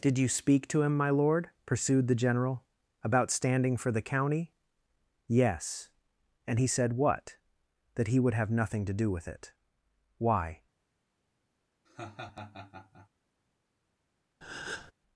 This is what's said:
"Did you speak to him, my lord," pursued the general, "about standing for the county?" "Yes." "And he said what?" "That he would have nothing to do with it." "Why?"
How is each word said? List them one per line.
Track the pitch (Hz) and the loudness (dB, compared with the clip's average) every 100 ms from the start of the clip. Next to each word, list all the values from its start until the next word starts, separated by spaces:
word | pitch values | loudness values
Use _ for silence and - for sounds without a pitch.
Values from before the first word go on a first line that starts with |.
"Did | 143 127 | 2 2
you | 127 | 2
speak | - - 139 - | 2 4 4 4
to | 156 | 0
him, | 147 147 | 2 2
my | 143 | 2
lord," | 143 147 165 170 _ | 2 4 2 -2 _
pursued | - 120 - 135 123 | -4 -2 2 2 4
the | |
general, | 120 123 120 127 127 _ _ _ _ | 2 2 0 -2 -4 _ _ _ _
"about | 110 123 117 | 0 2 2
standing | - 135 131 127 120 | -2 0 2 0 0
for | 127 | -2
the | 110 | -2
county?" | - 135 143 156 170 _ _ _ _ _ _ _ - | -2 -2 0 -2 -4 _ _ _ _ _ _ _ 0
"Yes." | 117 120 82 - - - _ _ _ _ _ - | 2 2 0 -10 -12 -16 _ _ _ _ _ -4
"And | 117 | -2
he | 127 | 0
said | - 120 | 0 0
what?" | 120 143 - - - _ _ _ _ _ | 2 0 0 -6 -20 _ _ _ _ _
"That | - 107 | -4 0
he | 131 | 2
would | 123 | 2
have | 113 107 | 0 -2
nothing | 113 110 110 | -2 -2 -2
to | 101 | -4
do | 98 110 | -2 -2
with | 87 - | -2 -8
it." | - - _ _ _ _ _ _ _ | -14 -18 _ _ _ _ _ _ _
"Why?" | 117 104 82 80 _ _ _ _ _ _ _ _ _ _ _ _ _ - 107 - 110 - 104 98 98 95 - 95 98 _ _ _ _ _ _ _ _ _ _ _ _ _ - - - - - _ _ | 0 0 -2 -10 _ _ _ _ _ _ _ _ _ _ _ _ _ -20 -18 -16 -18 -16 -18 -20 -20 -20 -20 -20 -20 _ _ _ _ _ _ _ _ _ _ _ _ _ -18 -14 -12 -12 -14 _ _